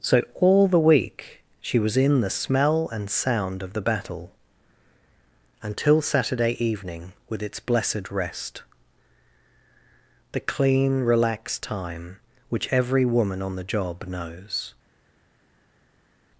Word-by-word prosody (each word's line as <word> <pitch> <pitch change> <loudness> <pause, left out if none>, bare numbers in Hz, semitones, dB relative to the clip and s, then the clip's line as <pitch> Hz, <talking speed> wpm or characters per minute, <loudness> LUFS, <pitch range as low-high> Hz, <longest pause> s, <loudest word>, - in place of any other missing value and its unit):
So 125 -1 +4
all 195 +2 +6
the 180 -2 +4
week 155 - +2 0.2
she - - 0
was 110 0 0
in 135 0 +4
the 95 -4 -2
smell 150 +5 +1
and 105 -3 -5
sound 100 -4 -1
of 95 0 -9
the 110 -3 -5
battle, - - -3 1.3
until 150 +9 +2
Saturday 125 -5 0
evening 95 -6 -5 0.2
with 110 -2 -5
its 105 - -6
blessed 110 -4 -1
rest 95 -5 -5 1.7
the - - -2
clean, 135 0 +2
relaxed 115 -1 0
time 85 -2 -8 0.3
which 115 - -3
every 130 0 +3
woman 115 -6 +1
on 95 0 -5
the 95 - -7
job 95 -2 -4
knows. 90 +2 -6
115 Hz, 115 wpm, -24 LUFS, 95-130 Hz, 1.7 s, all